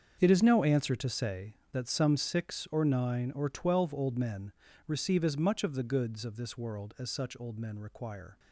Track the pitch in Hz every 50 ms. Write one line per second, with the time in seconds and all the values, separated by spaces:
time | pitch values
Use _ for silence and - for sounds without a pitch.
0 | _ _ _ - 180 180 190 180 214 233 240 220 143 151 147 147 - - 127 -
1 | - 127 - - 120 107 95 92 98 107 - _ _ _ - 131 127 - - -
2 | 160 147 147 139 - - - 175 175 - - - - - - 156 156 147 131 127
3 | 123 123 120 120 123 127 - 139 147 139 - - - 175 175 185 180 156 143 143
4 | 135 135 120 123 123 117 104 98 98 101 - _ _ - - - _ - 156 143
5 | - - 185 180 160 160 139 139 160 190 220 - - 170 139 131 123 117 131 135
6 | 123 113 110 107 113 120 104 110 123 - - - 120 113 107 101 101 104 - -
7 | 127 123 - - 131 123 - - 123 120 110 107 113 110 107 104 104 107 _ -
8 | 123 113 104 98 87 85 - _ _ _